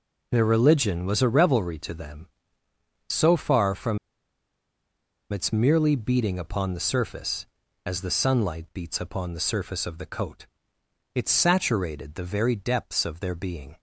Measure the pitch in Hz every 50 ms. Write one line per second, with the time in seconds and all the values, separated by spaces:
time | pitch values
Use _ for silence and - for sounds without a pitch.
0 | _ _ _ _ _ _ 123 117 113 110 113 113 117 143 165 143 - 104 87 85
1 | 90 92 104 - 131 120 110 139 175 165 139 113 92 87 82 78 - - 85 80
2 | 80 76 76 76 80 _ _ _ _ _ _ _ _ _ _ _ _ _ _ _
3 | _ _ - - - 165 175 151 - - 143 120 101 98 98 - - 120 104 107
4 | _ _ _ _ _ _ _ _ _ _ _ _ _ _ _ _ _ _ _ _
5 | _ _ _ _ _ _ 101 98 - - - 107 113 139 160 160 156 151 147 123
6 | 107 - 127 127 113 101 92 90 85 - - 101 95 95 90 82 - - - 127
7 | 113 - - 78 - - - - - _ _ _ _ _ _ _ _ 98 - -
8 | 87 - - - - 135 131 123 107 87 80 85 80 - _ 95 85 82 - -
9 | 92 - - 98 90 87 85 82 - - - 104 90 - 92 - - 90 80 82
10 | 80 - - - 101 76 - _ - _ _ _ _ _ _ _ _ _ _ _
11 | _ _ _ 127 113 - - - - 175 180 185 - - 120 101 90 82 78 73
12 | - 76 76 - 90 90 98 101 113 123 120 101 - 117 123 120 - _ - -
13 | - 85 78 - - 90 87 82 98 92 87 78 67 71 80 _